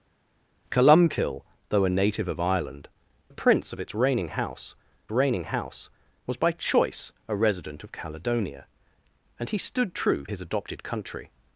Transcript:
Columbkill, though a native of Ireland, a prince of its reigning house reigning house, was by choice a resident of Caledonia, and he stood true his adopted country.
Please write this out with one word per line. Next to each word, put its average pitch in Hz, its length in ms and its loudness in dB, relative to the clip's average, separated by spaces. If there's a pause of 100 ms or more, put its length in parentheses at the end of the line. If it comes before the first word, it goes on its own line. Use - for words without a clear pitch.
(680)
Columbkill, 127 720 6 (260)
though 101 160 4
a 92 60 2
native 95 380 0
of 82 120 -4
Ireland, 80 480 -2 (380)
a - 100 -20
prince - 340 2
of 92 80 -8
its 92 160 -8
reigning 113 340 0
house - 460 -6 (360)
reigning 117 340 0
house, - 460 -6 (360)
was 127 100 -4
by 170 160 2
choice - 600 0 (160)
a 107 80 0
resident 92 480 0
of 104 80 -16
Caledonia, 82 760 -4 (760)
and 120 100 -4
he 208 80 -2
stood 233 360 -2
true 82 320 0
his 92 160 -6
adopted 90 400 -4
country. - 480 -8 (260)